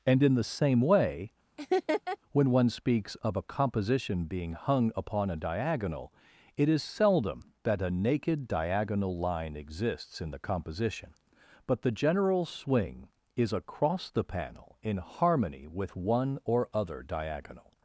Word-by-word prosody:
And 130 +2 +6
in 140 -2 +7
the 120 - +3
same 130 +1 +3
way, 200 +10 +4 1.0
when 140 -2 +5
one 125 -1 +6
speaks 115 -2 -1
of - - -3
a - - -1
composition 115 -7 0
being 85 0 -6
hung 120 +3 +2
upon 100 -2 -2
a 85 - -4
diagonal, 95 - -3 0.4
it 145 +1 +3
is 155 -3 +4
seldom 200 -5 +2
that 105 -4 +1
a 90 - -1
naked 130 - 0
diagonal 95 +2 -1
line 80 -3 -3
exists 80 +10 -5
in 80 - -6
the 70 - -10
composition, 95 +9 -4 0.6
but - - 0
the 130 - +2
general 180 - +3
swing 120 - -2 0.3
is 120 -2 +1
across 170 +5 -1
the - - 0
panel - - -9
in 110 -2 -2
harmony 95 - +1
with 90 +5 -7
one 120 +9 0
or 120 +2 +2
other 105 -5 -3
diagonal. 75 -6 -8
110 Hz, 145 wpm, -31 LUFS, 90-135 Hz, 1.0 s, in